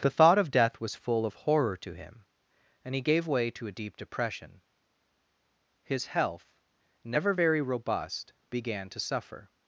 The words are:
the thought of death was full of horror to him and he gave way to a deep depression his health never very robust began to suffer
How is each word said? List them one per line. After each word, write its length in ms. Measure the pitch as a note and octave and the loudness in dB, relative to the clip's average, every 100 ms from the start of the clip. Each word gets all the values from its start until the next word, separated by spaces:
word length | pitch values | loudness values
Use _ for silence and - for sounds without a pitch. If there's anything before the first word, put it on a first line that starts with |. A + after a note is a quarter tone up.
the 80 | C#3 | 0
thought 300 | - D#3+ G3+ | 6 6 6
of 100 | E3 | 4
death 320 | B2 A2+ - | 4 4 2
was 140 | A2+ | -8
full 320 | - - A#2 A2 | -6 -2 0 0
of 80 | |
horror 420 | - - D#3 A#2+ F#2 | -2 2 2 2 -2
to 160 | - | -8
him 320 | E2+ E2 A2+ _ _ _ _ _ _ | -12 -14 -18 _ _ _ _ _ _
and 120 | B2+ | -6
he 60 | C3+ | -2
gave 260 | C3 D#3+ E3 | 2 2 2
way 240 | C3 A#2+ | 0 0
to 160 | - A2+ | -4 -10
a 40 | |
deep 260 | F#2+ G#2+ - | -6 -10 -10
depression 640 | A2 - A2+ - - F#2 _ _ _ _ _ _ _ _ _ _ _ _ | -10 -4 -4 -4 -14 -20 _ _ _ _ _ _ _ _ _ _ _ _
his 240 | _ C3 - | _ -6 -2
health 480 | F3 A#2 E2+ _ _ _ _ _ _ | -2 -2 -4 _ _ _ _ _ _
never 320 | A#2 B2+ G3 | -4 -2 0
very 280 | F3+ E3+ D#3 | 2 2 2
robust 720 | C3 B2 A#2 G2 D#2+ - - _ _ | 0 -4 -2 -4 -4 -12 -14 _ _
began 400 | B2 A#2 G#2 F#2+ | -6 -4 -6 -8
to 80 | - | -10
suffer 480 | - C3 - - G#2+ _ | -4 -6 -6 -18 -18 _